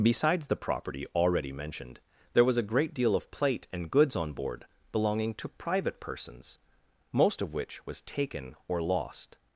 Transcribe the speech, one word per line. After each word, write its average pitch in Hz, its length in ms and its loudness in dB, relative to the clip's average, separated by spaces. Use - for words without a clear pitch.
Besides 160 460 4
the - 80 2
property 67 580 -4
already 85 380 2
mentioned, 67 480 -8
there 120 120 8
was 123 120 2
a 120 60 2
great 135 300 0
deal 120 220 2
of - 140 -2
plate - 440 -2
and 87 180 -4
goods 143 240 4
on 80 160 0
board 67 340 -4
belonging 110 440 0
to - 140 -8
private 170 500 -4
persons, - 600 -10
most 160 300 4
of 82 120 -4
which - 320 -6
was 73 160 -8
taken 73 540 -6
or 87 140 -2
lost. - 560 -4